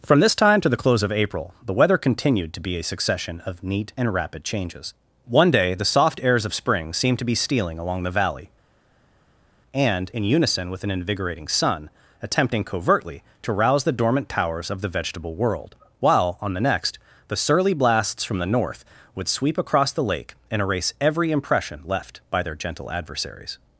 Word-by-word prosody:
From 145 -1 +7
this 220 - +7
time 210 -1 +6
to 165 - +3
the - - +1
close 120 -5 +3
of 105 - 0
April 105 -1 -2
the 95 - -5
weather 185 - +6
continued 120 - 0
to - - -8
be 90 -2 -5
a 85 - -6
succession 85 0 -2
of 90 -1 -9
neat 100 +3 -4
and 125 -3 -1
rapid - - -4
changes. 90 -5 -6 0.3
One - - +6
day 90 0 +3
the 105 - -4
soft 140 +10 +4
airs 125 -3 +4
of 105 - -3
spring 85 -10 -1
seemed 125 +6 +1
to 125 - -4
be 120 -1 0
stealing 110 - 0
along 90 +2 -5
the 90 +2 -4
valley, 90 -10 -1 1.2
and, 110 -10 0
in 115 -4 -4
unison 105 - +2
with 95 +1 -9
an 100 - -3
invigorating 90 -4 -4
sun, 75 +1 +1 0.3
attempting - - +1
covertly - - 0 0.2
to - - -2
rouse 130 +6 +3
the - - +2
dormant 120 +3 0
powers 85 0 -2
of 100 0 -6
the 105 - -2
vegetable 85 -3 -5
world, - - -3 0.2
while, 90 0 +3
on 100 -3 -3
the 90 - -5
next, - - 0 0.3
the - - -4
surly 185 +6 +3
blasts 110 - +2
from 95 -5 -3
the 90 - -2
north 110 -1 -1 0.3
would - - -8
sweep 145 +4 0
across 140 0 +2
the - - -1
lake - - -4 0.2
and 110 - -1
erase 95 -3 0
every 160 +3 +2
impression 145 -2 -1
left - - -6
by 90 - +1
their 80 -3 -7
gentle - - -8
adversaries. - - -7
105 Hz, 190 wpm, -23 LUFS, 90-130 Hz, 1.2 s, From